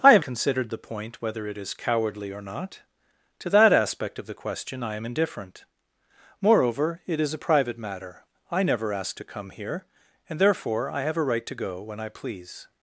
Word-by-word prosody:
I 275 Hz, -, +14 dB
have 195 Hz, -9 st, +7 dB
considered 130 Hz, -3 st, -1 dB
the 115 Hz, -, -4 dB
point 110 Hz, +1 st, -9 dB
whether 110 Hz, -2 st, -4 dB
it 105 Hz, 0 st, -7 dB
is 100 Hz, -2 st, -5 dB
cowardly 110 Hz, -4 st, -1 dB
or 100 Hz, -, -8 dB
not 100 Hz, -, -8 dB, 0.6 s
to -, -, -5 dB
that 215 Hz, +2 st, +9 dB
aspect 110 Hz, -, +2 dB
of -, -, -12 dB
the -, -, -8 dB
question 130 Hz, -2 st, -6 dB
I 110 Hz, -2 st, -3 dB
am 105 Hz, +1 st, -6 dB
indifferent; 120 Hz, -, -4 dB, 0.8 s
moreover, 165 Hz, -, +4 dB
it 165 Hz, -4 st, -1 dB
is 155 Hz, -1 st, +1 dB
a -, -, -5 dB
private 140 Hz, -7 st, +2 dB
matter; 95 Hz, -4 st, -9 dB, 0.3 s
I 180 Hz, +3 st, +2 dB
never 115 Hz, -, +1 dB
asked 95 Hz, -2 st, -3 dB
to -, -, -9 dB
come -, -, -10 dB
here -, -, -7 dB, 0.4 s
and 155 Hz, -, -6 dB
therefore 190 Hz, -, +3 dB
I 140 Hz, -, -3 dB
have 155 Hz, +3 st, -1 dB
a 165 Hz, -, +2 dB
right 115 Hz, -5 st, 0 dB
to -, -, -6 dB
go 90 Hz, 0 st, -5 dB
when 105 Hz, +1 st, -9 dB
I 110 Hz, 0 st, -6 dB
please. 90 Hz, -4 st, -10 dB
115 Hz, 200 wpm, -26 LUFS, 105-155 Hz, 0.8 s, I